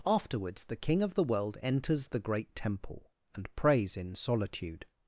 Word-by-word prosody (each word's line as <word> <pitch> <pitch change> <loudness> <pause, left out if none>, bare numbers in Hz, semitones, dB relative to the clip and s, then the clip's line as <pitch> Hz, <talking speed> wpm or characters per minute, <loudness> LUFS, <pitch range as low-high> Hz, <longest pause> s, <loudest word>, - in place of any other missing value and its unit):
Afterwards 120 - 0
the 115 - -7
King 160 - +1
of 205 -3 -1
the 190 - +4
World 105 -6 -1
enters 135 +2 +2
the 125 - -2
great 110 0 -4
temple 100 -3 -6 0.2
and 100 0 -10
prays 120 -11 +4
in 90 0 -8
solitude. 100 -8 -1
110 Hz, 165 wpm, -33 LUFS, 100-145 Hz, 0.2 s, the